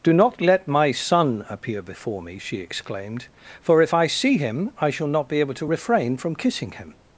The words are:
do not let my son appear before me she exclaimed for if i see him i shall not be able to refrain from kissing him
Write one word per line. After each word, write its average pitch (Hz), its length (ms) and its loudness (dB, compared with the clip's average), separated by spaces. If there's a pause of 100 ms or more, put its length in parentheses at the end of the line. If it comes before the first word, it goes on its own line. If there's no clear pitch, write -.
do 165 100 6
not 220 280 4
let 180 260 4
my 147 240 2
son 135 560 0
appear 104 360 -8
before 92 400 -8
me 87 160 -14
she - 180 -10
exclaimed 101 720 -10 (340)
for 160 220 4
if 156 100 2
i 170 140 4
see 254 300 0
him 151 400 -4
i 151 120 0
shall 151 180 -4
not 147 220 -2
be 151 100 0
able 139 140 0
to 151 140 -6
refrain 151 520 0
from 160 200 -6
kissing 233 340 -4
him 85 240 -18 (220)